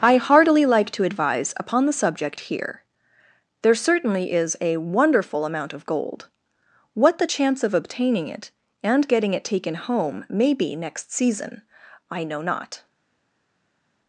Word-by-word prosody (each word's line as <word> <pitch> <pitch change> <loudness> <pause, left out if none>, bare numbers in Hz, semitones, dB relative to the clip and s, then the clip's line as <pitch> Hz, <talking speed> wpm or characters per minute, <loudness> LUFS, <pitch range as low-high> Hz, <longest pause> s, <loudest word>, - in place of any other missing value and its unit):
I 245 +2 +8
heartily 300 +3 +6
like 225 -4 +3
to 200 - -2
advise 185 +2 -1
upon 245 +3 0
the 295 - +1
subject 290 - -2
here; - - -7 0.8
there 225 +1 +5
certainly 230 - 0
is 165 -2 0
a 165 -1 -1
wonderful 180 - +1
amount 155 -2 -6
of 140 +2 -15
gold. 475 +1 -6 0.7
What 310 +9 +4
the 355 - +1
chance 270 -5 0
of 210 - -3
obtaining 190 - -1
it 210 - -13 0.3
and 255 +8 +2
getting 220 -5 +2
it - - -3
taken 185 -5 -4
home 230 +5 -4
may 250 +8 +2
be 205 - -3
next 160 -2 -9
season, 240 -1 -2 0.5
I 170 - -6
know 150 -2 -7
not. 175 +2 -6
225 Hz, 150 wpm, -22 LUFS, 175-265 Hz, 0.8 s, I